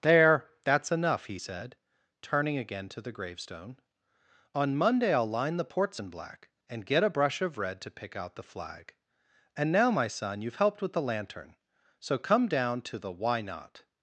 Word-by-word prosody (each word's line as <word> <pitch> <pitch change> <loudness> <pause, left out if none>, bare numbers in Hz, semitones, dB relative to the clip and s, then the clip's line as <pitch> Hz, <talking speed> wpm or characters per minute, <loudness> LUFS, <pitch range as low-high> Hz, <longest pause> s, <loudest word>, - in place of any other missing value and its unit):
There, 160 -1 +8
that's 145 +4 +2
enough,' 165 -1 +1
he 100 - -9
said, 90 - -10 0.5
turning 145 0 0
again 100 -6 -7
to - - -12
the 125 - -10
gravestone. 90 +4 -11 0.8
'On 140 -1 +1
Monday 230 +6 +4
I'll 115 -3 +2
line 130 +10 -2
the 170 - -1
ports 195 - -2
in 100 -5 -9
black, 85 -1 -15 0.2
and 110 -5 -10
get 160 +9 +4
a 215 - +3
brush 145 -3 +1
of 175 -9 -2
red 95 -2 -4
to - - -10
pick - - -14
out - - -9
the - - -12
flag; - - -13 0.6
and 150 +2 0
now, 235 +6 +6
my 125 - +2
son, 105 -1 -6
you've 120 - -5
helped 205 0 +3
with 190 - -4
the 170 - 0
lantern, 110 -6 -6 0.4
so - - -2
come 230 +4 +3
down 125 - 0
to - - -8
the 95 -2 -9
Why 115 +6 -1
Not? 100 -3 -12
140 Hz, 190 wpm, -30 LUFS, 110-165 Hz, 0.8 s, There